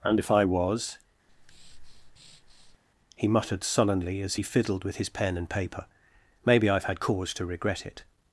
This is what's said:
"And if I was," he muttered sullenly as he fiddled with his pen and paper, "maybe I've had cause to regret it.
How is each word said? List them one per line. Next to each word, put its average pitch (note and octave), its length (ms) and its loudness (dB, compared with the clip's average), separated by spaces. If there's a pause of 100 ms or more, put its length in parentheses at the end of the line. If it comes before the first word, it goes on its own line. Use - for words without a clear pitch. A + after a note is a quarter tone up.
"And G#2+ 140 2
if F#2+ 140 0
I G#2 140 6
was," F#2 520 0 (2250)
he - 120 -2
muttered G#2+ 360 0
sullenly G2 580 0
as F#2+ 140 -4
he G#2 100 -4
fiddled G#2 400 0
with G2 140 -6
his G2+ 100 -4
pen F#2 300 -2
and F2 120 -4
paper, F#2 360 -6 (580)
"maybe A2+ 260 6
I've G2 160 2
had - 160 -4
cause F#2 360 -2
to F#2 100 -6
regret F2+ 400 -4
it. - 180 -16 (300)